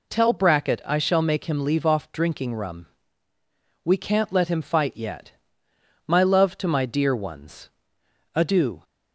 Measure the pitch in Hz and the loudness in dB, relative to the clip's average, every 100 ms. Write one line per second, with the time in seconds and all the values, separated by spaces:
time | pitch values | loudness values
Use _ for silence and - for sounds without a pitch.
0 | _ - 233 185 185 147 - 117 - 151 | _ 0 0 4 4 4 2 -4 -2 -4
1 | - 165 160 151 - 147 139 160 156 156 | 0 0 2 -2 -2 -2 0 0 2 0
2 | - - 170 156 127 113 95 85 82 _ | -4 -4 -2 -2 -6 -4 -6 -10 -16 _
3 | _ _ _ _ _ _ _ _ - 190 | _ _ _ _ _ _ _ _ 0 0
4 | - 208 214 185 175 165 - 160 147 - | 0 -2 0 0 0 -2 0 0 0 -4
5 | 110 80 - _ _ _ _ _ _ _ | -8 -8 -16 _ _ _ _ _ _ _
6 | - 175 185 190 190 - 180 143 127 139 | 0 2 4 4 2 0 -2 -2 -2 -2
7 | 139 120 98 73 73 - - _ _ _ | 0 -2 -4 -10 -16 -20 -20 _ _ _
8 | _ _ _ 160 165 196 135 85 _ _ | _ _ _ -2 0 2 0 -4 _ _
9 | _ | _